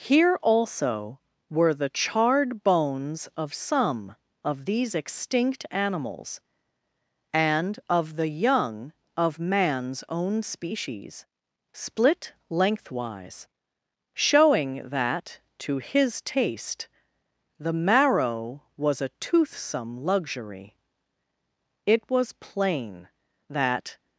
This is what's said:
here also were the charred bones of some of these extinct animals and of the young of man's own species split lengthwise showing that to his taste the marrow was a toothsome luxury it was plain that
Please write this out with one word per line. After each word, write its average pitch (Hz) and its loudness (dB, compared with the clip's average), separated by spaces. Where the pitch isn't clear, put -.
here 339 6
also 135 0
were 160 4
the 139 -2
charred 247 0
bones 151 2
of 156 -4
some 131 -2
of 135 -4
these 220 -2
extinct - -2
animals 170 -4
and 160 0
of 160 0
the 160 0
young 151 -2
of 170 0
man's 156 0
own 185 -2
species - -8
split - 0
lengthwise 123 -4
showing 180 4
that 131 -2
to 139 0
his 269 0
taste - -4
the 165 -2
marrow 165 2
was 147 0
a 131 -2
toothsome 123 -2
luxury 123 -4
it 220 2
was 254 0
plain 120 -4
that 135 -2